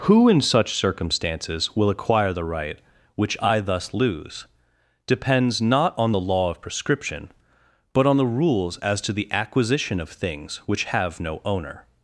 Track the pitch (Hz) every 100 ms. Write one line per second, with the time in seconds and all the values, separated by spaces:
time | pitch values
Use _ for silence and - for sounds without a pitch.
0 | - 220 240 175 - 117 107 - 98 -
1 | 85 - 85 82 - 82 - 113 104 98
2 | - 113 98 87 82 80 76 76 _ _
3 | _ - 104 - 110 110 98 90 - 107
4 | 127 78 - - - _ _ _ _ _
5 | - 127 - 131 123 107 113 135 170 -
6 | 113 101 92 92 90 82 90 - - 143
7 | - 76 - _ _ _ _ _ _ 135
8 | 139 139 127 117 170 107 87 - 101 101
9 | - 101 101 98 107 135 113 143 - 92
10 | 80 - 92 73 76 - - 101 - 113
11 | 90 - 82 78 101 98 71 69 _ _